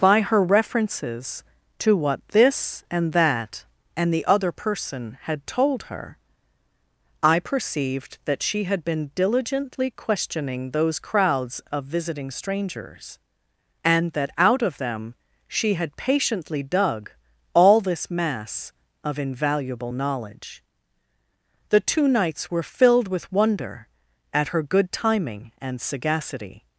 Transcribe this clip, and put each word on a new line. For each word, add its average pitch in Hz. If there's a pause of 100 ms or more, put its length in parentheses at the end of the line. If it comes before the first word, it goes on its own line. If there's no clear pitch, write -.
By 202
her 202
references 185 (340)
to 214
what 147
this -
and 170
that 143 (320)
and 170
the 165
other 190
person 131
had 151
told 269
her, - (1040)
I 160
perceived 135
that 143
she 208
had 180
been 156
diligently 254
questioning 131
those 156
crowds 143 (140)
of 143
visiting 147
strangers, 190 (640)
and 170
that 139
out 220
of 175
them 117 (340)
she 214
had 160
patiently 185
dug 139 (440)
all 196
this 185
mass 151 (300)
of 147
invaluable 131
knowledge. 127 (1080)
The 208
two 285
knights 196
were 170
filled 240
with 185
wonder 185 (460)
at 147
her 165
good 185
timing 127
and 127
sagacity. 135 (140)